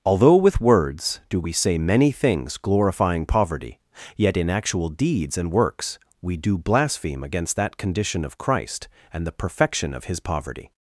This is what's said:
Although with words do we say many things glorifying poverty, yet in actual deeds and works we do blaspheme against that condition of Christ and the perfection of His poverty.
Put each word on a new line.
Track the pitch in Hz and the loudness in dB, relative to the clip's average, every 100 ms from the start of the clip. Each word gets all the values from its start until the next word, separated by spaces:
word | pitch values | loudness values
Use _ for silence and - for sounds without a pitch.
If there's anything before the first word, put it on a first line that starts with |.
Although | 98 95 131 180 | 2 6 8 8
with | 190 - | 6 4
words | 117 110 71 71 - - _ | 4 4 4 -4 -8 -8 _
do | 95 | -4
we | 85 | -2
say | 82 98 82 | -2 0 0
many | 82 110 143 | 2 4 4
things | 131 135 82 64 - | 2 0 0 -4 -8
glorifying | - 101 101 - 92 85 80 | 0 2 2 2 0 0 0
poverty, | 110 90 73 62 - _ - - - | 0 0 -4 -10 -16 _ -20 -18 0
yet | 101 | 0
in | 90 85 | 2 0
actual | 98 - 92 82 | -2 -2 -4 -4
deeds | 76 160 127 73 90 | -2 -2 0 -2 -4
and | 85 | 0
works | 95 95 - - - _ _ | 0 0 -2 -12 -12 _ _
we | 90 85 | -6 -4
do | 101 95 | -2 -2
blaspheme | 90 117 147 - 85 67 | 2 0 0 -4 -6 -8
against | 71 90 82 - | -6 -6 -4 -2
that | 104 - | -4 -4
condition | 98 90 104 90 | -4 -2 -2 -4
of | 73 - | -6 -6
Christ | - 131 - - - _ _ | -2 -2 -4 -12 -14 _ _
and | 85 85 | -8 -8
the | - | -6
perfection | - - 151 - 80 | -8 0 0 0 -6
of | 65 | -6
His | - 87 | -8 -8
poverty. | - 78 67 - - _ _ | -4 -6 -6 -14 -16 _ _